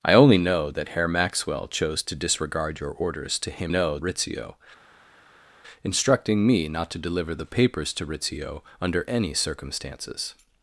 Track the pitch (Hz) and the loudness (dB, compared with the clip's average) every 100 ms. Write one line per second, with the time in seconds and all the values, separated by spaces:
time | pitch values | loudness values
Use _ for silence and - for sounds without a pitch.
0 | - 101 143 98 87 87 73 76 73 - | 8 8 10 8 4 0 -2 -4 -4 -2
1 | 85 85 90 - - 73 - - 80 78 | 0 0 0 -2 -4 -6 -6 -2 -2 -2
2 | - 76 82 - 76 80 78 78 73 71 | -6 -6 -2 -2 -2 -2 -4 -4 -8 -4
3 | 87 78 - - - - 85 90 85 73 | -4 -4 -6 -6 -6 -6 -2 0 0 0
4 | 87 - - - - - - - - - | -4 -4 -4 -6 -10 -16 -20 -20 -20 -20
5 | - - - - - - - - - 92 | -20 -20 -20 -20 -20 -20 -20 -8 -4 0
6 | - 127 - 104 107 110 78 80 82 85 | 2 2 4 4 6 4 2 -4 -4 -6
7 | 87 87 80 80 78 - 123 - 76 - | -4 -2 -2 -6 -4 2 2 2 -6 -6
8 | 76 76 - 73 69 71 - - 90 85 | -6 -6 -6 -6 -8 -10 -14 -4 -2 0
9 | - 120 90 - - 73 67 - 65 58 | 0 -2 -2 -2 -4 -4 -8 -8 -10 -10
10 | - - - - _ _ | -12 -8 -10 -12 _ _